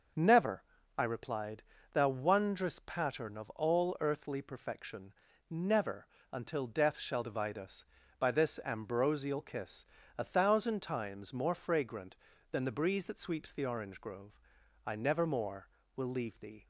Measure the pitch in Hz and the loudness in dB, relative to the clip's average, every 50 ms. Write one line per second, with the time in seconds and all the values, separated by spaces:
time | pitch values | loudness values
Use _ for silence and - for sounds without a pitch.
0 | _ _ _ 156 160 196 240 240 156 110 95 - _ _ _ _ _ _ _ - | _ _ _ 2 8 8 8 8 8 4 -4 -6 _ _ _ _ _ _ _ 0
1 | 127 113 117 - - - 120 107 107 107 110 107 _ _ - - - _ - 156 | 0 0 0 -4 -4 -4 -2 -2 -2 -6 -8 -12 _ _ -20 -20 -20 _ 2 2
2 | 143 139 131 127 131 165 196 202 208 208 202 180 190 185 - - _ - - 175 | 4 4 2 2 4 4 4 4 4 2 0 0 -2 -4 -4 -6 _ -8 -4 -2
3 | 165 139 - - 120 104 104 107 107 - - - 156 160 165 175 175 180 180 - | -2 -2 -2 -4 -8 -8 -6 -8 -10 -10 -4 0 2 2 4 4 2 0 0 0
4 | 160 151 147 - - - 139 139 135 - 139 120 - 131 107 - - - - 104 | 0 0 0 0 -4 -4 -4 -4 -6 -8 -12 -8 -6 -6 -6 -6 -8 -12 -12 -12
5 | 95 101 _ _ _ _ _ _ _ _ 160 165 175 196 220 214 196 - 98 101 | -12 -14 _ _ _ _ _ _ _ _ -6 -4 0 2 2 2 2 0 -4 -6
6 | - _ _ _ _ _ - 127 117 - - 147 131 120 107 156 147 151 143 - | -10 _ _ _ _ _ -8 -8 -6 -4 -4 -4 -4 -2 2 4 4 4 4 0
7 | - - 143 123 117 117 101 110 104 107 104 101 95 - - - - _ _ _ | -6 -2 -2 -2 -2 -2 -2 -2 -2 -2 -4 -6 -10 -12 -14 -16 -16 _ _ _
8 | _ _ _ _ 131 127 117 143 160 147 - - - 139 120 110 110 95 123 120 | _ _ _ _ 2 4 4 4 4 4 2 -4 -4 -4 -4 -4 -4 -2 2 4
9 | 127 147 156 143 135 139 139 143 - - - 120 92 - - - - _ - - | 4 4 2 0 -2 -2 -2 -4 -4 -6 -8 -8 -6 -6 -10 -12 -12 _ -20 -20
10 | - - _ - 123 - - 185 185 202 214 220 - 240 220 196 - - 165 120 | -20 -12 _ -6 -6 2 2 4 6 6 4 4 2 -2 -4 -4 -4 -4 -4 -2
11 | 107 101 98 98 101 - - 123 127 165 175 - - - 170 156 131 107 120 104 | -2 -4 -6 -8 -10 -8 -4 -2 0 0 -2 -2 0 2 2 2 2 0 -6 -10
12 | 92 92 - _ _ - - _ _ _ - 139 127 131 110 143 156 185 196 196 | -10 -10 -16 _ _ -20 -20 _ _ _ -4 -2 -2 -2 0 0 0 2 0 0
13 | - - 208 - - - 165 151 - - - - 139 127 120 117 107 98 95 - | -2 -4 -8 -8 -4 -4 -4 -4 -6 -8 -6 -4 -2 -2 -2 -4 -4 -6 -10 -10
14 | - 110 95 98 98 104 - _ _ _ _ _ _ _ _ _ _ 110 107 107 | -10 -10 -10 -10 -14 -18 -20 _ _ _ _ _ _ _ _ _ _ -6 -6 -2
15 | 113 135 156 160 170 165 147 123 107 101 98 98 - _ _ _ _ _ _ - | 0 0 2 2 2 2 2 0 0 -2 -6 -8 -14 _ _ _ _ _ _ -6
16 | 131 123 127 127 120 113 - - - 107 110 107 _ | -4 -2 -2 -4 -4 -4 -8 -12 -16 -16 -16 -16 _